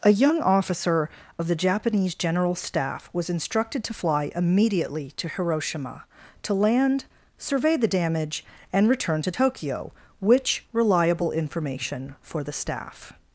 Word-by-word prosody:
A 210 - +8
young 280 +10 +5
officer 175 - +2 0.3
of 170 - -3
the 175 - +2
Japanese 185 +1 +1
General 175 +1 +1
Staff 135 -5 -3
was 175 0 -2
instructed 220 - -1
to 225 - -4
fly 150 -8 -1
immediately 175 -5 +1
to 170 - -3
Hiroshima, 155 -5 -3 0.4
to 205 - -1
land, 255 +7 +3 0.3
survey 300 +3 +2
the 235 - +3
damage, 165 -5 -1 0.3
and 200 +3 +5
return 180 -12 +1
to 185 - -2
Tokyo 260 +7 -1 0.3
which 245 +6 +4
reliable 175 -6 +3
information 140 -4 -4
for 155 - -6
the 145 +1 -7
staff. - - -7
180 Hz, 135 wpm, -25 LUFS, 160-220 Hz, 0.4 s, A